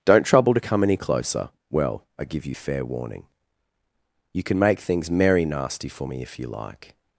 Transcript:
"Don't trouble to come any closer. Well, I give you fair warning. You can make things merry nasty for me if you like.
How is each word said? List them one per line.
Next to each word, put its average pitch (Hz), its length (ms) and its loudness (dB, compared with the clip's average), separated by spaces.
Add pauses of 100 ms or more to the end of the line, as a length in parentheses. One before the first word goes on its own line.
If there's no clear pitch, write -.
"Don't 98 200 8
trouble 123 280 6
to 117 60 2
come 104 240 0
any 98 140 2
closer. - 520 -4 (200)
Well, 65 360 -2 (140)
I 73 60 -6
give 69 200 -8
you 65 100 -8
fair 67 320 -6
warning. 60 400 -10 (1080)
You 92 100 -2
can 95 160 0
make 101 200 4
things 85 320 -2
merry 92 340 4
nasty 69 440 -6
for - 180 -10
me 65 160 -8
if - 180 -14
you 62 100 -8
like. 53 460 -14 (240)